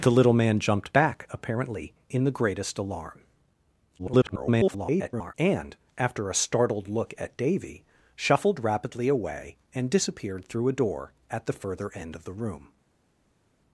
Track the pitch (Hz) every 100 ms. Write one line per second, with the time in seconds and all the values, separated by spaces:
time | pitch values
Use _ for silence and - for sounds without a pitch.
0 | 131 120 123 117 113 107 - 101 - 135
1 | 151 117 - - - 113 131 98 73 _
2 | _ 127 135 131 113 95 95 - 98 85
3 | 80 - _ _ _ _ _ _ _ -
4 | 90 127 - - - 117 190 101 95 175
5 | - 117 85 - 175 117 71 - _ -
6 | 127 - 98 - - 120 120 104 98 110
7 | 104 - - - 135 190 78 - _ _
8 | _ - - 139 202 190 110 107 123 113
9 | 123 139 90 73 - - _ 131 127 190
10 | - 160 101 92 - 117 127 131 113 73
11 | 69 _ _ 113 - - 98 90 101 98
12 | 80 82 82 95 113 76 71 _ _ _
13 | _ _ _ _ _ _ _